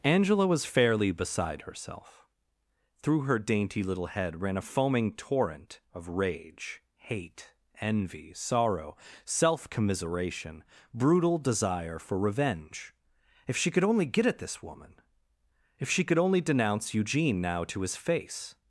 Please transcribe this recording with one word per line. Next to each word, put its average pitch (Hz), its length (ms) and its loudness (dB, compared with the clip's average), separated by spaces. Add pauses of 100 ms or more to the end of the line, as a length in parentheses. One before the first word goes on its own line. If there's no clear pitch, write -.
Angela 190 440 4
was 170 180 2
fairly 110 460 4
beside 82 520 -4
herself. - 640 -14 (760)
Through 151 200 2
her 135 140 2
dainty 107 460 0
little 92 240 -2
head 85 340 -4
ran 95 160 0
a 95 40 -2
foaming 123 540 0
torrent 92 640 -4 (140)
of 87 140 -12
rage, 85 720 -4 (160)
hate, - 560 -12 (260)
envy, 90 540 -4
sorrow, 101 600 -2 (300)
self - 440 0
commiseration, 87 960 -2 (280)
brutal 170 460 2
desire 90 640 -2
for - 180 -4
revenge. 101 760 -2 (520)
If 131 80 -2
she - 140 0
could 175 140 2
only 202 240 2
get 226 180 2
at 240 140 0
this - 240 -10
woman! 76 320 -16 (840)
If 139 120 -6
she - 140 2
could 165 160 4
only 185 220 4
denounce 113 520 2
Eugene 110 480 2
now 87 240 0
to - 160 -6
his 92 140 -4
face! - 600 -6 (140)